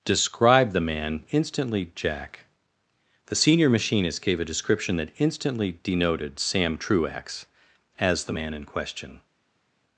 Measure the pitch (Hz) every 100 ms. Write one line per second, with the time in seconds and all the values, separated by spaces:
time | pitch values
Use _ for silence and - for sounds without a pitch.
0 | - 95 - - 117 131 120 90 82 78
1 | 78 78 - 147 156 - 131 104 87 -
2 | 82 73 69 - _ _ _ _ _ _
3 | _ _ _ - 156 165 151 110 - 110
4 | 87 - - 85 82 80 - 104 - 85
5 | 78 - 151 147 147 120 98 85 - 90
6 | 87 80 73 69 - 98 82 78 - 98
7 | 76 64 - - - _ _ _ _ -
8 | 95 85 - 101 80 76 71 - 73 -
9 | 67 69 _ _ _ _ _ _ _